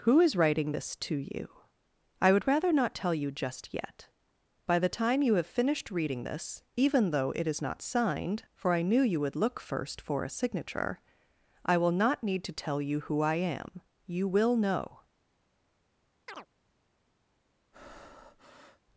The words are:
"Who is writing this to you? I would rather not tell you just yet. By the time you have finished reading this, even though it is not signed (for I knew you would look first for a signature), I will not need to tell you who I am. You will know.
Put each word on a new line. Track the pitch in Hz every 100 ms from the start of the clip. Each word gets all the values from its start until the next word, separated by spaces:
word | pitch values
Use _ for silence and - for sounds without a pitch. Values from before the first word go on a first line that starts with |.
"Who | - 285
is | 349
writing | 202 160 151 147
this | 143 -
to | - - 143
you? | 139 - - - _ _ _ _ _ _
I | 185
would | 196 262
rather | 294 359
not | 302 247
tell | - 180
you | 165 143
just | 139 127 - -
yet. | - - - - _ _ _ _ _
By | - 175
the | 175
time | - 226 269
you | 277
have | 196 160
finished | - 254 294 -
reading | 180 156 123
this, | - 160 - - _
even | - 269 269 196
though | 147 135
it | - 160
is | 147
not | 143 -
signed | - 240 226 151 165 220 -
(for | _ 180
I | 170
knew | 170 240
you | 254 160
would | 143
look | 147 233 -
first | - 135 139 -
for | - 139
a | -
signature), | - 247 170 - - - 180 _ _ _ _ _ _
I | - 175
will | 175
not | 180 220 294
need | 214 185
to | -
tell | 156 - 143
you | 143 147
who | - 151
I | 151 165 180 139
am. | - 180 _ _
You | - 175 190
will | 190 226
know. | 240 202 175 - - _ _ _ _ _ _ _ _ _ _ _ _ - 349 - _ _ _ _ _ _ _ _ _ _ _ _ - - - - - - _ - - - _ _